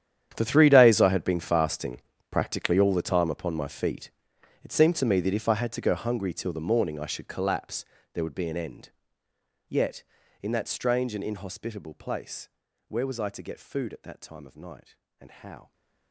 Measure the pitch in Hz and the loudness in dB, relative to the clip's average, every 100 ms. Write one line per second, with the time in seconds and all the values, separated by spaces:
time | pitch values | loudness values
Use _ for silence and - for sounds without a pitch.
0 | _ _ _ - 113 151 151 135 123 104 | _ _ _ -6 2 6 8 10 10 8
1 | 98 95 - 87 - 82 80 - 69 - | 4 4 0 -2 2 2 2 -2 -8 -8
2 | _ _ _ 80 78 90 - 90 101 90 | _ _ _ -2 -2 -4 2 4 4 0
3 | - 90 82 76 87 82 73 - 87 - | 2 2 2 -2 -4 -4 -6 -4 -6 -6
4 | - _ _ _ _ _ - - 160 175 | -14 _ _ _ _ _ -8 4 4 4
5 | 123 95 90 101 - 107 120 - 107 87 | 2 2 2 0 0 0 -2 -2 -2 0
6 | 117 120 95 - 92 78 82 117 90 76 | -2 -4 -4 -4 -6 -4 0 0 0 -4
7 | 73 - - - 98 92 - - - _ | -8 -10 -10 -6 -4 -4 -6 -14 -14 _
8 | _ 87 80 71 85 82 80 60 - _ | _ -6 -6 -4 -4 -4 -8 -12 -20 _
9 | _ _ _ _ _ _ _ 139 107 - | _ _ _ _ _ _ _ -2 -2 -6
10 | _ _ _ _ 104 117 - - 123 123 | _ _ _ _ -4 -4 -4 -4 0 0
11 | 127 104 95 101 98 - 120 104 76 78 | 0 -4 -6 -6 -10 -10 -10 -10 -14 -14
12 | - 107 58 - - _ _ _ _ 107 | -8 -8 -8 -16 -16 _ _ _ _ -6
13 | 135 117 104 98 90 - - 143 123 - | -4 -4 -6 -6 -12 -12 -8 -6 -6 -10
14 | 87 82 - 78 69 73 87 69 _ _ | -14 -16 -16 -16 -16 -16 -16 -16 _ _
15 | _ _ - - 101 78 - _ _ _ | _ _ -20 -18 -16 -16 -20 _ _ _
16 | _ | _